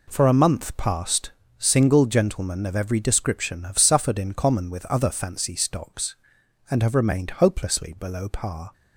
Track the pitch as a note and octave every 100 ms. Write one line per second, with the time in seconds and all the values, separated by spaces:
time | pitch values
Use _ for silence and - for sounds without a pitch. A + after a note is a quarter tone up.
0 | - - C3+ C3 E3 C#3 - - G#2+ E2+
1 | F2+ - - _ _ _ - C3 C3 D3
2 | C3 A#2 G#2+ - F#2+ F2 G2+ G2+ G2+ A#2
3 | G#2+ - - - - F2 F2+ - - D3+
4 | - G2+ F#2+ G2 C#3 A#2 F2+ F2+ - C3
5 | - - F#2 F2 - F2 - - - -
6 | - - _ _ _ _ _ B2+ A2+ C3+
7 | A2+ F#2 F2+ - F#3 - - - - E2
8 | F#2+ F#2 G2+ - G#2 D#2+ E2+ _ _